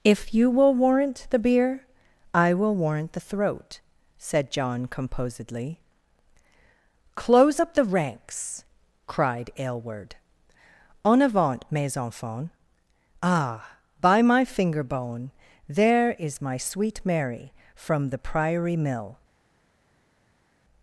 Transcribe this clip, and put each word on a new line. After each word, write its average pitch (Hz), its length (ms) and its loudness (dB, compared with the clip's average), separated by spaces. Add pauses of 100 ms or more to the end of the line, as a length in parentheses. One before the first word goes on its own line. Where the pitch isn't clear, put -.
"If - 300 2
you 233 160 4
will 269 240 4
warrant 262 560 0
the 262 80 0
beer, 247 440 0 (520)
I 175 220 4
will 208 200 0
warrant 156 380 -2
the 180 60 -8
throat," - 640 -6 (360)
said 143 340 -2
John 127 360 -4
composedly. 123 920 -8 (1300)
"Close 269 480 4
up 330 140 -2
the 285 100 4
ranks!" - 800 -4 (440)
cried 120 500 -2
Aylward. 117 580 -10 (880)
"En 240 180 6
avant, 180 480 2
mes 143 280 -2
enfants! 120 540 -8 (720)
Ah, 151 560 -2 (220)
by 190 200 6
my 240 240 4
finger 165 380 -2
bone, 123 480 -6 (360)
there 233 460 2
is - 300 -8
my 131 160 -4
sweet - 460 -6
Mary 135 500 -4 (200)
from 143 340 -2
the 123 100 -6
Priory 170 560 -2
Mill! 120 440 -4 (1600)